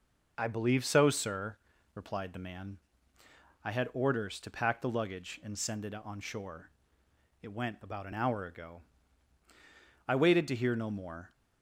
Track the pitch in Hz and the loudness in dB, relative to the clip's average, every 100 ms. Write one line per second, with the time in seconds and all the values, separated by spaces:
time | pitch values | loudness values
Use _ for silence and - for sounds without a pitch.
0 | _ _ _ - 117 113 117 131 123 147 | _ _ _ -4 -2 2 4 4 6 8
1 | 147 - 110 98 104 110 _ _ _ - | 8 4 -2 -4 -6 -10 _ _ _ -14
2 | - 101 95 92 92 90 98 95 _ _ | -6 -4 -4 -6 -8 -8 -10 -12 _ _
3 | _ _ - - - _ 113 113 127 131 | _ _ -20 -20 -20 _ -2 0 0 2
4 | 135 120 101 - - - 117 117 131 113 | 4 4 -2 -8 -10 2 2 2 0 0
5 | 107 92 90 - 110 101 - 107 104 104 | -2 -6 -10 -12 -8 -4 -4 -4 -6 -8
6 | 107 101 - 113 95 82 - _ _ _ | -8 -8 -8 -8 -8 -10 -16 _ _ _
7 | _ _ _ _ 107 104 120 104 101 104 | _ _ _ _ -10 -4 -4 -4 -8 -8
8 | 95 104 123 110 90 85 82 87 - _ | -6 0 0 0 -4 -10 -14 -14 -20 _
9 | _ _ _ _ _ - - - - _ | _ _ _ _ _ -20 -20 -20 -20 _
10 | - 131 165 170 143 120 123 117 110 101 | 0 4 6 6 4 0 2 2 -2 -4
11 | 90 82 95 _ _ _ | -6 -10 -14 _ _ _